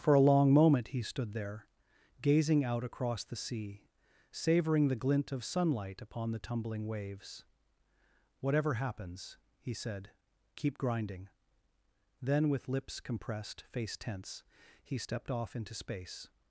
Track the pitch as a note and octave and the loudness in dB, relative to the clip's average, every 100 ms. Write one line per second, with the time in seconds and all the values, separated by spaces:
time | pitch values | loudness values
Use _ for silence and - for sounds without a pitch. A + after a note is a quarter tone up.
0 | - C#3 C#3 C#3 C#3 C#3+ D#3+ C3+ A2 B2+ | 6 6 8 8 8 8 8 6 2 -4
1 | A2 - A2+ A2 G2+ G#2+ - _ _ _ | -4 -4 -4 -4 -6 -10 -16 _ _ _
2 | _ _ C#3+ D3+ D3+ D3+ C3 A#2+ A#2+ - | _ _ 4 4 6 2 2 -2 -4 -4
3 | B2 A2+ - A2+ - A#2 G#2 G2 _ _ | -4 -4 -6 -8 -6 -6 -6 -12 _ _
4 | _ _ _ - - E3+ D#3+ D#3 D3 A#2+ | _ _ _ -4 2 2 4 4 4 2
5 | B2+ C#3+ - C3 - F3+ F3 A#2+ G2 F#2+ | 2 2 0 -6 -2 0 2 0 -4 -10
6 | A2+ A#2+ A2+ A2+ - A#2+ A2 A2 G#2+ G#2+ | -10 -4 -4 -4 -4 -4 -4 -4 -4 -4
7 | G2+ G2 - - _ _ _ _ _ _ | -6 -10 -14 -18 _ _ _ _ _ _
8 | _ _ _ _ C3+ D3 D3+ A2+ C3 G#2+ | _ _ _ _ -2 0 0 -2 -4 -6
9 | F#2 F2+ - - _ _ - A2+ A#2 G2+ | -10 -10 -14 -20 _ _ -10 -6 -6 -8
10 | G2 _ _ _ _ - C#3+ - B2+ A#2 | -10 _ _ _ _ -4 -4 -2 -2 -2
11 | G#2 F#2 G2 _ _ _ _ _ _ _ | -4 -6 -12 _ _ _ _ _ _ _
12 | _ _ B2 D3 D3+ C#3 - C3 - - | _ _ -2 2 2 0 -2 -6 -6 -14
13 | - A#2 - G#2+ G#2 - - B2+ A2 - | -8 -6 -6 -8 -8 -16 -10 -8 -6 -8
14 | - G2 - - _ _ - _ _ B2+ | -8 -8 -10 -16 _ _ -20 _ _ -8
15 | - A#2 - B2 A#2 B2 A2 A2+ - G2+ | -4 -6 -4 -4 -4 -6 -8 -10 -8 -10
16 | F2+ - - _ _ | -10 -14 -18 _ _